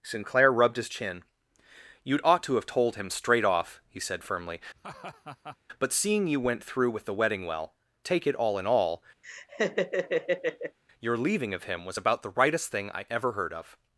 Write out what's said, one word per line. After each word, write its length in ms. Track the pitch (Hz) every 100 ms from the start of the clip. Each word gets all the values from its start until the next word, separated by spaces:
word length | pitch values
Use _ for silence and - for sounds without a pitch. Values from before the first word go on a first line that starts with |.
Sinclair 480 | - 110 101 127 135
rubbed 260 | 120 120 120
his 120 | 110
chin. 360 | - 104 90 - _ _ _ _ - - -
"You'd 200 | 127 143
ought 180 | 160 175
to 100 | - 120
have 100 | -
told 300 | 131 120 107
him 140 | 98
straight 340 | - - 120
off," 380 | 104 87 - - _
he 140 | 95
said 240 | - 90
firmly. 400 | - 92 87 85 - - - - 190 - 151 143 151 - _ -
"But 120 | -
seeing 360 | - 202 214 185
you 100 | 143
went 240 | 123 117
through 280 | - 131 123
with 140 | 107
the 80 | -
wedding 320 | 101 110 101
well, 300 | 87 80 80 _ _ _
take 220 | - 175 147
it 80 | -
all 220 | 113 101
in 80 | 95
all, 360 | 120 87 85 - - - - - - 208 - 180 190 175 160 - 175 165 - - _ _ _
your 160 | 117 117
leaving 360 | 143 208 113
of 120 | 92
him 200 | - 87
was 140 | 87 -
about 240 | 110 117
the 160 | 104 95
rightest 340 | 135 165 -
thing 200 | 104 101
I 160 | - 101
ever 240 | 117 123
heard 220 | 101 85
of." 240 | 82 - - _